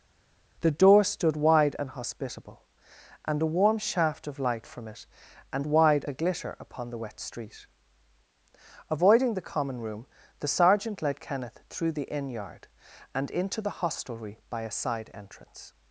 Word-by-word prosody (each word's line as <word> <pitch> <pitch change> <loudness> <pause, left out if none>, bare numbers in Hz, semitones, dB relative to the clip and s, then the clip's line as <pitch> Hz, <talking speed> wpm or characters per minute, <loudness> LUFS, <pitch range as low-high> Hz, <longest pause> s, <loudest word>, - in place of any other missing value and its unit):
The 165 - +4
door 195 +6 +9
stood 160 -4 +1
wide 150 -1 +5
and 140 -2 -4
hospitable, 125 -3 -8 0.6
and 155 0 -1
a 160 - +2
warm 205 +7 +3
shaft 165 -8 -1
of 145 -1 -8
light 120 -3 -2
from 120 -2 -13
it 110 - -13 0.5
and 140 +2 -2
wide 150 -1 +5
a 145 - -4
glitter 170 +5 -3
upon 120 -1 -10
the 120 - -7
wet 110 -2 -9
street. 115 -2 -10 1.2
Avoiding 215 - +5
the 190 - -6
common 140 -4 -3
room, 110 0 -7 0.3
the 145 - -3
sergeant 200 +6 +4
led 145 -2 -2
Kenneth 125 -4 -7
through 165 -2 -2
the 150 -3 -6
inn 145 -2 -4
yard, 110 -6 -9 0.5
and 135 +1 -2
into 195 +4 -2
the 205 -3 -3
hostelry 115 -9 -6
by 115 -2 -5
a 110 -1 -7
side 115 0 -3
entrance. 100 -1 -16
145 Hz, 160 wpm, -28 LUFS, 120-170 Hz, 1.2 s, door